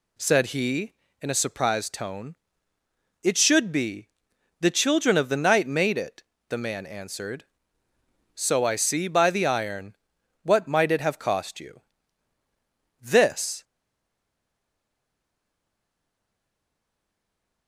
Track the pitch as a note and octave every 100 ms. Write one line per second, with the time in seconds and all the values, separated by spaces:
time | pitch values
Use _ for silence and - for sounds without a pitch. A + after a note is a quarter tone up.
0 | _ _ - C#3+ A#2+ C#3 B2 C3+ G#3+ _
1 | _ _ C#3 C3+ C3 - B2 A2 - -
2 | G#2 G2 B2 - _ _ _ _ _ _
3 | _ _ F3 F#3 - D#4 G#3+ D3 A2+ G2+
4 | - _ _ _ _ _ E3+ - C4 D#4
5 | C#4 F3 C3 C#3 E3 A3 C3 D3 G3 D#3
6 | F2 - _ _ _ A#2+ A#2 G2+ F#2 G2+
7 | F#2+ - G2+ C3+ _ _ _ _ _ _
8 | _ _ _ - - C#3 A#2+ A2 - D3
9 | F#3 E3+ F3 F#3+ D#3+ A#2+ G#2 G2 G2 _
10 | _ _ _ _ D#3+ G#3+ E3 D#3 D#3+ D#3+
11 | D3+ - - F#2+ - - - - _ _
12 | _ _ _ _ _ _ _ _ _ _
13 | A#2+ G3 F3+ - - - _ _ _ _
14 | _ _ _ _ _ _ _ _ _ _
15 | _ _ _ _ _ _ _ _ _ _
16 | _ _ _ _ _ _ _ _ _ _
17 | _ _ _ _ _ _